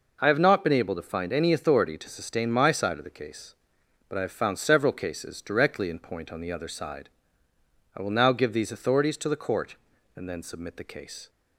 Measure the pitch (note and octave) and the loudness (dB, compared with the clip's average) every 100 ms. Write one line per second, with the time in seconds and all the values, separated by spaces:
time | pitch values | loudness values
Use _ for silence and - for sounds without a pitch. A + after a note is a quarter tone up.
0 | _ _ C#3 D3 F#3 G3 D#3 C3+ G2 F2 | _ _ 2 6 6 6 4 2 2 -4
1 | - F#2+ F2 C3+ E3+ E3 - C3 E2 D#2 | -4 -4 -2 0 2 2 4 4 4 -2
2 | - - - A2+ A#2 A#2+ D3 C#3+ G2 D2+ | -12 -14 -6 -4 0 4 4 2 -2 -4
3 | - - D2+ - - _ _ _ _ _ | -12 -14 -14 -14 -20 _ _ _ _ _
4 | _ G2 F#2 - A2 - - D3+ C3+ - | _ -4 -4 -2 -2 0 2 4 4 0
5 | F2 - - D2+ - G#2 C#3 - F#2 D#2+ | -8 -8 -12 -14 -4 0 0 0 -4 -6
6 | - E2+ D#2 E2 E2+ E2+ E2 - D#2+ C#2 | -10 -12 -10 -10 -8 -8 -10 -10 -10 -12
7 | - _ _ _ _ _ _ _ _ - | -16 _ _ _ _ _ _ _ _ -8
8 | G2+ G#2+ C3 A#2+ B2 A2 G#2 A2 - C3+ | -2 4 4 4 2 2 -2 -2 2 2
9 | D3 D3+ D3+ D3 - G#2 - - _ _ | 2 -2 -4 -4 0 -2 -2 -14 _ _
10 | _ - F2+ F2 D#2+ E2+ E2+ - - - | _ -12 -8 -8 -8 -10 -10 -12 -14 -14
11 | C#2+ - - _ _ | -14 -18 -18 _ _